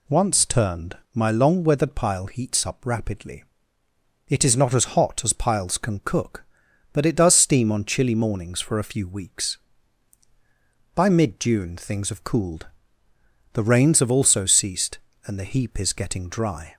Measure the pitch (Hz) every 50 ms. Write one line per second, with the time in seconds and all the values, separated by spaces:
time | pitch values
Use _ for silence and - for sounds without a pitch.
0 | _ - 143 165 202 196 156 - - - - 127 107 92 87 85 82 87 - -
1 | _ _ _ 113 110 110 113 113 131 151 180 185 170 156 151 131 156 - - -
2 | - 104 98 90 95 101 - 120 131 - - - - - - _ - 120 120 104
3 | - - 104 - - - - - _ _ _ _ _ _ _ _ _ _ _ _
4 | _ _ _ _ _ - 143 - - 139 - 127 143 123 131 123 - - - 170
5 | 143 - - - - 113 - - - 120 110 104 92 92 - - - - 104 98
6 | _ - - 160 - - - - - _ _ _ _ _ _ _ _ _ _ 147
7 | 143 165 147 156 170 175 - - - - 151 131 117 107 107 104 101 - - -
8 | 135 123 113 113 113 110 101 92 85 87 90 - - - 117 107 101 - - 110
9 | 98 90 92 101 90 - _ - - - - _ _ _ _ _ _ _ _ _
10 | _ _ _ _ _ _ _ _ _ _ _ _ _ _ _ _ _ _ _ -
11 | 175 208 180 170 160 117 - _ - 117 117 104 92 85 87 90 - - 107 101
12 | 98 - 107 - _ - - 120 98 87 80 78 - - - _ _ _ _ _
13 | _ _ _ _ _ _ _ _ _ _ _ 120 104 110 120 120 135 156 160 -
14 | 139 113 123 135 131 - - 107 95 95 - - - 101 92 - - - - -
15 | _ _ _ _ _ - 104 98 95 - - 135 123 110 _ 107 98 - - -
16 | 98 87 - 98 90 87 - - 113 104 90 76 82 80 -